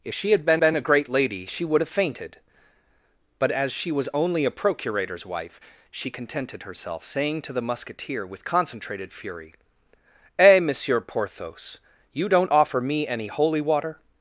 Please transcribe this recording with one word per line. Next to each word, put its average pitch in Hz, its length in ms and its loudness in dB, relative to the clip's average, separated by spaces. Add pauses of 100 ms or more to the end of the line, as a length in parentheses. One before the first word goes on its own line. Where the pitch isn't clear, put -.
If - 120 -8
she - 180 -4
had 170 140 4
been 160 180 4
been 160 180 4
a 143 60 0
great 147 260 4
lady 120 380 0
she - 180 -6
would 156 160 2
have 165 220 0
fainted; 127 360 -4 (1000)
but 131 140 2
as 131 200 -2
she - 200 -6
was 139 200 -2
only 165 320 0
a 127 60 2
procurator's 101 760 -2
wife, 87 340 -8 (320)
she - 200 -10
contented 123 540 -8
herself 87 420 -10
saying 151 360 -2
to 135 120 -12
the 123 80 -2
Musketeer 117 640 -8
with 92 180 -14
concentrated 104 680 -4
fury, 85 400 -12 (840)
"Eh, 190 220 10
Monsieur 135 400 0
Porthos, - 800 -6 (340)
you 165 160 -4
don't 185 240 4
offer 143 300 4
me 147 260 -2
any 113 200 -4
holy 151 340 0
water?" 151 400 -2 (180)